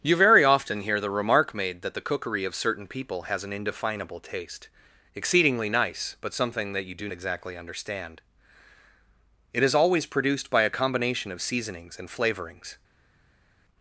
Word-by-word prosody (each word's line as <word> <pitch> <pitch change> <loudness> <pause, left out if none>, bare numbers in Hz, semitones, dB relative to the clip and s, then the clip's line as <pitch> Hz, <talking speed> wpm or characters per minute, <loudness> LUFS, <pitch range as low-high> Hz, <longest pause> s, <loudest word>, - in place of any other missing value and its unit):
You 165 +4 +4
very 195 +3 +9
often 135 -6 +4
hear 105 +1 0
the 105 -1 -4
remark 105 +3 +3
made 90 -4 -5
that - - -5
the - - -6
cookery 100 - -3
of 95 -2 -4
certain 105 -3 -2
people 130 -6 -8
has 100 0 -4
an 100 0 -8
indefinable 105 +1 -5
taste, - - -10 0.5
exceedingly 135 -11 +3
nice, 120 +3 -1
but - - -7
something 115 -5 -3
that 95 -1 -3
you 90 0 -12
do 105 +4 -8
exactly 90 0 -7
understand. 85 0 -9 1.3
It 120 - 0
is 135 +2 +4
always 165 0 +4
produced 140 0 -1
by 110 - +5
a 105 - +1
combination 125 -5 -1
of 90 - -9
seasonings 95 -9 -5
and 90 - -12
flavorings. 90 -6 -4
105 Hz, 160 wpm, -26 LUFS, 95-130 Hz, 1.3 s, very